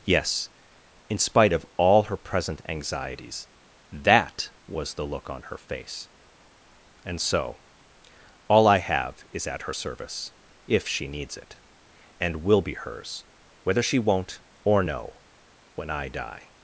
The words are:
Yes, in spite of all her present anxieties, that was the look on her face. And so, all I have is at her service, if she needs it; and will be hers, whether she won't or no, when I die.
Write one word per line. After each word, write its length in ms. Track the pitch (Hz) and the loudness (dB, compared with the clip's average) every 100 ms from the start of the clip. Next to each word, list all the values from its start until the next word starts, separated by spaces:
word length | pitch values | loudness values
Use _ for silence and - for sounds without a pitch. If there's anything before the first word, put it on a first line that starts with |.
Yes, 440 | - 85 - - - _ _ - _ - _ | 4 2 2 -6 -8 _ _ -20 _ -20 _
in 80 | 104 | -4
spite 360 | - 120 104 | 2 6 6
of 120 | 82 - - | 4 -2 2
all 260 | 90 107 | 6 6
her 140 | 104 95 | 4 -8
present 440 | - 95 87 78 - | -2 -2 -2 -8 -8
anxieties, 800 | 80 73 71 65 64 58 - - _ _ _ _ | -8 -6 -6 -8 -12 -12 -14 -16 _ _ _ _
that 600 | 76 80 110 80 - - - - | -2 4 6 4 -10 -12 -14 -8
was 260 | 80 71 | -6 -6
the 120 | - | -6
look 240 | 73 69 - | -6 -6 -8
on 140 | 67 | -12
her 140 | - - | -10 -14
face. 500 | - 65 60 - - _ - _ - _ _ - _ - | -10 -10 -10 -16 -16 _ -20 _ -20 _ _ -20 _ -14
And 140 | - 87 | -8 -4
so, 380 | - 85 64 - - _ _ _ - - - _ - | 0 0 -2 -10 -20 _ _ _ -20 -20 -20 _ 4
all 200 | 107 107 | 8 8
I 100 | 101 | 6
have 460 | - 73 65 - - | 2 -2 -2 -10 -12
is 160 | - - | -8 -8
at 160 | 67 | -8
her 100 | - | -8
service, 600 | 76 - 64 - - - _ _ - - | -8 -8 -10 -12 -12 -14 _ _ -20 0
if 200 | 104 - | 0 0
she 200 | - 69 | -6 -6
needs 300 | 73 71 - | -8 -10 -12
it; 200 | - - _ _ _ - - - | -16 -20 _ _ _ -20 -20 -4
and 240 | 87 80 | -4 -2
will 180 | 87 104 | 4 4
be 140 | 80 | 4
hers, 500 | - 64 58 - - - _ _ _ | -8 -10 -12 -12 -14 -16 _ _ _
whether 180 | - 101 | 0 0
she 180 | 117 131 | 2 2
won't 400 | 107 92 92 - _ _ | 2 0 -2 -12 _ _
or 200 | 104 101 | 2 2
no, 400 | 90 67 55 - _ _ _ _ _ | 2 -4 -10 -18 _ _ _ _ _
when 160 | - 156 | -12 -6
I 180 | 156 - | -6 -6
die. 420 | - 110 - - _ | -8 -10 -14 -20 _